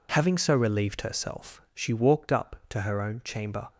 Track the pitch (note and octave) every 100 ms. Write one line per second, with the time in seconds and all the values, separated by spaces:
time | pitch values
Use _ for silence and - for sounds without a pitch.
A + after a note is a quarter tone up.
0 | - D#3 E3+ F3+ - C#3 A2+ G#2 G2+ -
1 | - - - - - - _ - - A2+
2 | B2 D3+ - B2+ - - - A2 G2+ G2+
3 | G#2 G#2+ - A2 G#2 G#2 -